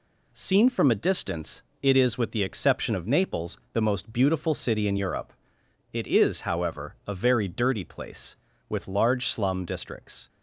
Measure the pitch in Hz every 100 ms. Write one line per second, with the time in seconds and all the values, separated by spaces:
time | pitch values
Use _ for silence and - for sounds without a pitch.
0 | _ _ _ - - 190 247 - 147 107
1 | 180 190 - 82 78 - _ _ 135 131
2 | 127 120 113 110 95 - 139 123 - 98
3 | 90 147 190 85 85 - _ 117 110 101
4 | - 117 135 - 165 147 - 107 104 98
5 | 98 67 - _ _ _ _ _ _ 120
6 | 104 185 165 90 104 85 87 71 73 -
7 | - 92 120 123 98 87 123 113 82 -
8 | 60 - - - _ _ _ 104 - 98
9 | 113 127 - - 98 92 92 92 - -
10 | - - - _